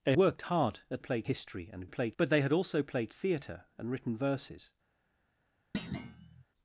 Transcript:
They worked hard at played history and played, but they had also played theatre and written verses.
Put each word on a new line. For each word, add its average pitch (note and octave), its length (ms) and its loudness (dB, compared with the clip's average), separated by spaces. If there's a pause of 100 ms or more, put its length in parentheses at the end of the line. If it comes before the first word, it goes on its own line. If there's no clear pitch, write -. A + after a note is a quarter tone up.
They C#3 100 6
worked D#3+ 300 4
hard D3 460 2
at B2+ 140 -6
played A#2+ 320 -2
history - 480 -4
and F#2 180 -10
played, A#2 320 -4
but D#3+ 120 2
they D3+ 120 6
had C3+ 120 2
also E3+ 280 2
played B2+ 320 -2
theatre C#3+ 520 -2 (120)
and A2+ 140 -6
written B2+ 260 -2
verses. C3+ 560 -4 (1900)